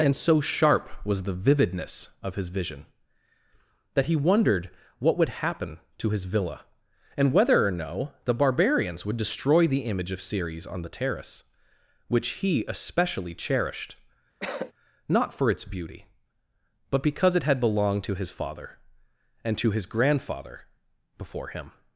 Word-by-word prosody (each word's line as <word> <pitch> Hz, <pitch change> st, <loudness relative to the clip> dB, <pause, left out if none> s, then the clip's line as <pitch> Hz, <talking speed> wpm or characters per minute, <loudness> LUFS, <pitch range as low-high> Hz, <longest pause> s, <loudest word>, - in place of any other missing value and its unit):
And 140 Hz, -3 st, +4 dB
so 160 Hz, 0 st, +5 dB
sharp -, -, +3 dB, 0.2 s
was 100 Hz, -2 st, -1 dB
the 90 Hz, -1 st, -4 dB
vividness 125 Hz, -7 st, +2 dB
of 95 Hz, -, -5 dB
his 95 Hz, -2 st, -4 dB
vision 85 Hz, -6 st, -5 dB, 1.1 s
that 135 Hz, -1 st, +2 dB
he 160 Hz, -2 st, +1 dB
wondered 110 Hz, -, +4 dB, 0.3 s
what -, -, +3 dB
would -, -, 0 dB
happen -, -, -3 dB, 0.2 s
to 110 Hz, -, 0 dB
his 105 Hz, -3 st, -1 dB
villa, 95 Hz, -1 st, -3 dB, 0.5 s
and 140 Hz, -2 st, +3 dB
whether 240 Hz, -, +6 dB
or -, -, 0 dB
no 85 Hz, -, -5 dB
the 120 Hz, +1 st, 0 dB
Barbarians 105 Hz, -, +2 dB
would 105 Hz, +2 st, -2 dB
destroy 145 Hz, +9 st, +4 dB
the 135 Hz, -2 st, 0 dB
image 95 Hz, -5 st, -3 dB
of 95 Hz, -1 st, -5 dB
Ceres 85 Hz, -3 st, -3 dB
on 90 Hz, 0 st, -7 dB
the 85 Hz, -, -9 dB
terrace, -, -, -4 dB, 0.6 s
which 120 Hz, -1 st, 0 dB
he 195 Hz, -5 st, +1 dB
especially 95 Hz, -, -1 dB
cherished, -, -, -2 dB, 1.1 s
not -, -, +2 dB
for -, -, +2 dB
its -, -, -3 dB
beauty 90 Hz, -5 st, -10 dB, 0.9 s
but 135 Hz, 0 st, +1 dB
because 180 Hz, +5 st, +3 dB
it 180 Hz, -, +3 dB
had 140 Hz, -3 st, +3 dB
belonged 105 Hz, -4 st, +1 dB
to 100 Hz, -, -2 dB
his 95 Hz, -2 st, -3 dB
father -, -, -9 dB, 0.6 s
and 110 Hz, -2 st, -1 dB
to 115 Hz, -1 st, +2 dB
his 105 Hz, -2 st, -1 dB
grandfather 130 Hz, +7 st, -1 dB, 0.6 s
before -, -, -9 dB
him. -, -, -10 dB
105 Hz, 150 wpm, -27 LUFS, 95-140 Hz, 1.1 s, whether